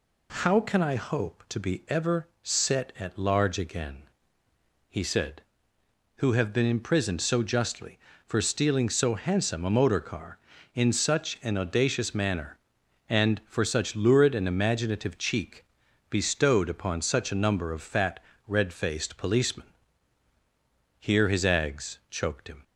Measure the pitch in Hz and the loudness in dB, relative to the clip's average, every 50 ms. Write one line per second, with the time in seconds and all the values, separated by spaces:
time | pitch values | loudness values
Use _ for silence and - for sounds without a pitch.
0 | _ _ _ _ _ _ - - - 175 190 226 226 - - 190 170 147 135 117 | _ _ _ _ _ _ -8 -2 2 4 4 4 2 2 0 0 2 2 0 -2
1 | - - - 139 98 82 - _ - _ - 117 98 98 92 - _ - 139 165 | -2 -4 -4 -4 -4 -6 -8 _ -16 _ -8 -6 -4 -4 -4 -4 _ -4 -4 -2
2 | 160 170 170 170 160 _ _ _ _ - - - - - 135 131 123 - - - | 0 0 -2 -2 -4 _ _ _ _ -4 -2 -2 0 0 0 0 -2 -6 -10 -10
3 | 98 90 - - 95 101 98 101 101 98 90 - 90 78 - 87 78 71 67 67 | -10 -10 -6 -2 0 2 4 4 4 2 0 -4 -6 -6 -6 -8 -8 -8 -10 -16
4 | 69 _ _ _ _ _ _ _ _ _ _ _ _ _ _ _ _ _ - 107 | -20 _ _ _ _ _ _ _ _ _ _ _ _ _ _ _ _ _ -6 -6
5 | 90 - - 110 76 69 71 - _ _ _ _ _ _ _ _ _ _ _ _ | -4 0 0 -2 -2 -2 -8 -16 _ _ _ _ _ _ _ _ _ _ _ _
6 | _ _ _ - - 135 110 123 117 104 104 120 117 117 117 113 104 - 170 160 | _ _ _ -2 0 2 2 2 0 0 0 0 0 2 0 -2 -2 0 0 0
7 | 113 101 87 80 - - 127 120 113 - - 120 117 - - - - - - _ | 0 0 -4 -2 -2 0 0 0 0 0 -2 -2 -2 -2 -6 -10 -14 -18 -20 _
8 | _ - - _ _ _ - 110 98 - - - 147 151 139 135 123 104 - - | _ -20 -20 _ _ _ -2 0 0 0 -2 0 0 0 2 0 0 0 0 0
9 | - 123 113 104 - 170 196 196 - - - 85 87 92 104 123 139 127 107 85 | 0 0 0 -2 -2 -2 0 0 0 -2 -4 -4 -2 2 4 4 4 4 2 0
10 | - - - 82 82 - - _ _ _ - - - _ _ 123 120 120 113 - | -2 -6 -12 -12 -12 -16 -18 _ _ _ -20 -20 -20 _ _ 0 2 2 2 2
11 | - - 151 160 - - - - - 113 101 95 92 87 - 120 127 - - - | 0 0 0 -2 -2 -8 -12 -6 -4 -2 -2 -2 -2 0 2 2 2 2 0 -4
12 | 113 - - 104 101 98 92 82 76 73 - _ _ _ _ _ _ _ _ _ | -4 -4 -2 -2 -2 -2 -2 -4 -6 -10 -16 _ _ _ _ _ _ _ _ _
13 | _ _ 113 107 107 110 107 - _ _ - - 110 - - 123 101 - - 107 | _ _ 2 2 4 2 2 -2 _ _ -2 -2 -2 0 0 -2 -2 -2 -4 2
14 | 104 117 131 139 143 143 127 107 92 92 90 92 101 110 120 113 117 110 107 101 | 4 6 6 8 6 4 4 0 -2 0 0 0 2 0 0 0 -2 -4 -4 -4
15 | - 101 90 _ - - - - 85 - - - _ _ _ _ _ _ _ _ | -4 -8 -8 _ -6 -2 -2 -2 -4 -6 -14 -20 _ _ _ _ _ _ _ _
16 | _ _ - 104 - - - - 143 139 127 101 90 85 82 - - 95 85 82 | _ _ -4 -2 -2 -2 0 2 4 4 6 4 2 0 -4 -4 -4 -4 -4 -2
17 | - - - 127 120 - 104 98 101 107 104 90 87 82 80 78 - - - 110 | -2 0 0 -2 -2 -2 -2 0 2 2 2 0 -2 -6 -6 -8 -10 -4 -2 0
18 | 98 90 - - _ - _ _ _ - 101 104 101 90 87 - - 85 78 78 | 0 0 -2 -8 _ -20 _ _ _ 0 0 0 0 0 -4 -4 -4 -4 -2 -4
19 | - - - - - 90 104 123 123 - - - - _ _ _ _ _ _ _ | -8 -8 -8 -6 -2 0 0 2 0 -2 -6 -10 -18 _ _ _ _ _ _ _
20 | _ _ _ _ _ _ _ _ _ _ _ _ _ _ _ _ _ _ _ _ | _ _ _ _ _ _ _ _ _ _ _ _ _ _ _ _ _ _ _ _
21 | - - 104 104 107 95 98 90 90 95 90 82 78 73 69 73 - - - _ | -2 2 4 4 4 4 2 2 4 4 4 2 0 -2 -6 -10 -12 -14 -14 _
22 | _ _ - - - 82 71 - _ - 76 71 - _ _ | _ _ -8 -4 -4 -4 -4 -6 _ -18 -18 -18 -20 _ _